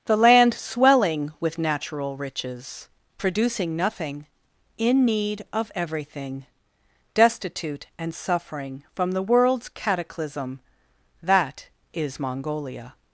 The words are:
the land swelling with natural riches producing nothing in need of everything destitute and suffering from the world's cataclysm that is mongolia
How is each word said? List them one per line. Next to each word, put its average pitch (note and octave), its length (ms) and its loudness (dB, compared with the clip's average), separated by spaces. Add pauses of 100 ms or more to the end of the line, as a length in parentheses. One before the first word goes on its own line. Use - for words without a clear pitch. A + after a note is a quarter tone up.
the G#3+ 120 2
land A#3+ 380 8
swelling G3+ 840 2
with E3 200 -2
natural D3 580 -4
riches C3 720 -10 (320)
producing F#3+ 560 0
nothing D#3+ 500 -4 (520)
in B3+ 280 4
need G#3+ 480 0
of G#3+ 220 -4
everything D3 720 -6 (680)
destitute F3 720 2 (100)
and E3 160 -4
suffering C#3+ 720 -4 (100)
from F#3 200 -2
the F#3+ 100 -2
world's B3 460 2
cataclysm D3+ 920 -6 (640)
that E3+ 460 0 (240)
is D3 260 -4
mongolia C3+ 760 -6 (180)